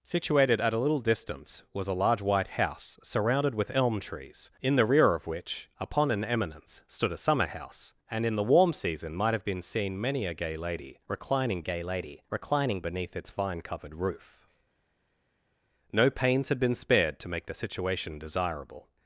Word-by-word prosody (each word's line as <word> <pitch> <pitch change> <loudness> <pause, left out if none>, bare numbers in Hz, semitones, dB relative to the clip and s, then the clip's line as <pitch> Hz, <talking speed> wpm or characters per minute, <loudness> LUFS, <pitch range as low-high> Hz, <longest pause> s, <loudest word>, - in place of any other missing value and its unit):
Situated 140 -9 +3
at 115 0 +2
a 115 - +1
little 145 +4 +2
distance, 115 -3 -2
was 100 -1 -4
a 95 - 0
large 100 +3 +2
white 100 -1 +2
house, - - -2
surrounded 130 +6 +1
with 105 0 -1
elm 120 -5 +3
trees, 65 -8 -9
in 135 +2 +2
the 120 - +7
rear 135 -3 +7
of 80 -4 -5
which, - - -6
upon 150 0 +1
an 110 -2 0
eminence, 105 -10 -3
stood - - -1
a - - -6
summer - - +3
house; - - -6 0.2
and 110 0 -2
in 115 -1 +1
the 105 - +1
warm 170 - +7
season 80 - -3
might 110 +5 +2
have 105 - -6
been 95 -3 -3
seen 95 +1 -2
many 130 -1 -1
a 85 - -3
gay 80 0 -4
lady 85 +1 -6
reclining 130 -9 -1
gay 85 +1 -4
lady 90 +1 -6
reclining 140 -9 0
beneath 90 +1 -5
its - - -9
vine 95 -4 -3
covered 75 -1 -10
roof. 90 +2 -6 1.5
No 130 - +6
pains 130 0 +2
had 145 -4 0
been 125 -2 +2
spared - - +3
to - - -8
make - - -5
the - - -7
situation 90 -4 -4
desirable. 80 -2 -4
105 Hz, 185 wpm, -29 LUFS, 90-125 Hz, 1.5 s, the